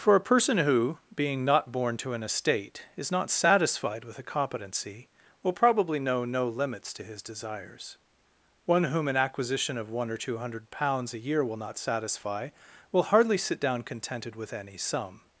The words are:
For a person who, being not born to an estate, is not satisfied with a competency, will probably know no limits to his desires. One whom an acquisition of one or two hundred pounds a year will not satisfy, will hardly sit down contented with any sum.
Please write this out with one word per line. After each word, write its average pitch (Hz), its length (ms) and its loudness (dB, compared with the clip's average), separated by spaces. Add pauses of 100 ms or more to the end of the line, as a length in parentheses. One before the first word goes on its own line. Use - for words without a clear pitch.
For 208 140 8
a 185 60 6
person 247 360 4
who, 143 400 4 (180)
being 139 300 -2
not 143 260 4
born 120 260 0
to 131 160 -6
an 113 100 -4
estate, 107 640 -2 (100)
is 143 140 -6
not 180 180 0
satisfied 151 760 2
with 117 140 -14
a 131 60 -14
competency, 113 840 -6 (340)
will 185 100 0
probably 190 460 4
know 127 260 0
no 127 220 0
limits 120 460 -4
to 107 100 -12
his 104 180 -12
desires. 107 760 -10 (680)
One 175 200 4
whom 151 220 0
an 135 80 0
acquisition 131 600 0
of 110 140 -8
one 117 180 -4
or 113 80 -4
two 117 220 -6
hundred 113 320 -8
pounds 135 420 -2
a 117 60 -8
year 139 260 0
will 110 100 -4
not 110 220 -8
satisfy, 110 720 -4 (420)
will 180 220 4
hardly 220 240 6
sit - 220 -2
down 127 240 0
contented 117 520 -8
with 110 180 -8
any 101 220 -10
sum. 98 460 -4 (180)